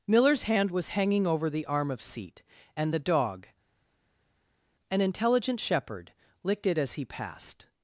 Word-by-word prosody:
Miller's 250 +6 +6
hand 200 -3 +2
was 180 -2 -2
hanging 200 -1 +2
over 160 -1 +1
the 155 0 -4
arm 145 -1 -1
of 125 -4 -6
seat, 100 -7 -12 0.3
and 155 +1 -1
the 160 - +1
dog, 130 - 0 1.4
an 190 +1 +2
intelligent 235 +5 +2
shepherd, 110 - -3 0.3
licked 200 +2 -1
it 175 -3 +2
as 140 -4 -1
he 140 - -5
passed. - - -11
175 Hz, 155 wpm, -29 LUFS, 145-200 Hz, 1.4 s, Miller's